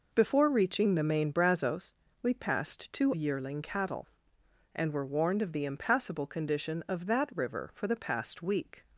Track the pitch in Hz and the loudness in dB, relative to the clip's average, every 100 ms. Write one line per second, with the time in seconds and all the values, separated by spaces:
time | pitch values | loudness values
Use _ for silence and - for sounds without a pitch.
0 | _ - 220 277 294 254 185 - 208 175 | _ 2 4 6 6 4 2 2 2 4
1 | 156 156 151 147 175 175 127 170 - _ | 2 2 2 4 4 4 0 -2 -8 _
2 | _ _ 247 247 202 120 151 - - - | _ _ -2 -2 -2 -2 -2 -10 -12 -2
3 | 269 170 147 139 131 147 - 196 190 131 | 0 2 -2 -2 -4 -6 -6 -4 -4 -6
4 | - _ _ _ _ _ _ - 160 147 | -8 _ _ _ _ _ _ -4 -2 -2
5 | 139 143 165 208 196 151 143 139 - 254 | -2 0 2 0 -2 -2 -4 -4 0 0
6 | - 160 143 165 156 147 - 165 - 180 | 0 -6 -4 -4 -2 -2 -2 -6 -4 -6
7 | 180 240 294 170 123 - 65 - 202 226 | 0 -2 -2 -2 -4 -4 -8 -8 -4 -4
8 | - 120 - - 170 202 - - _ | -2 -4 -4 -8 -2 -2 -4 -18 _